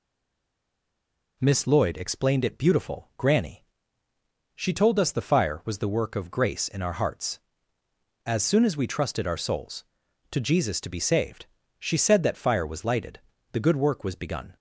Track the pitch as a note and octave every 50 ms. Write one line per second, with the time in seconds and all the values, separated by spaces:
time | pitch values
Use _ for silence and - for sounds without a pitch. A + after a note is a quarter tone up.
0 | _ _ _ _ _ _ _ _ _ _ _ _ _ _ _ _ _ _ _ _
1 | _ _ _ _ _ _ _ _ B2+ C#3 C#3+ - - A#2+ C#3+ D3+ A#2 F2 E2 -
2 | F2+ - - _ - C3+ C3+ C3+ B2 A2+ - _ C#3 E3+ E3+ D3 - - - -
3 | - _ _ - - C3+ D3+ C3 E2 D2 - - _ _ _ _ _ _ _ _
4 | _ _ _ _ _ _ _ _ _ _ _ - - F#3+ F3 - G3+ A3+ A3+ G3+
5 | F3+ - - - - - D3 C3 F#2+ D2+ D2+ - _ A2+ G#2+ - - G2+ G2+ A2+
6 | A2+ G#2 - G#2+ F2 F2 - A#2+ B2+ G2+ - - - - - G2 F#2 F2 F2 -
7 | A2+ E2 - _ - - - _ _ _ _ _ _ _ _ _ _ _ _ _
8 | _ _ _ _ _ A#2+ A#2 A2 - - - G#3+ A#3+ A3 D#3+ C#3+ B2+ G#2+ - -
9 | C#3+ - - - F2+ F2 E2+ D#2 - - G2 D2 B1 - - - _ _ _ _
10 | _ _ _ _ _ _ - C#3+ A2+ A2+ D#3 F#3 D3+ G#2+ F2+ - - F#2 F#2 E2+
11 | - - E3 D3+ F2+ C#2 B1+ - - _ _ _ _ _ _ _ - - E3+ D#3
12 | - - G#3+ G3+ D3+ A#2+ - - - B2+ A#2 F#2+ E2 D2+ D#2+ D#2 - A2+ B2 A#2
13 | F#2 - - - _ _ _ _ _ _ - A#2+ G#2+ D#3 E3 C3+ C#3 D3 B2+ -
14 | - F#2+ F2+ - F2+ D#2 F2 C#2 B1 D#2+ - _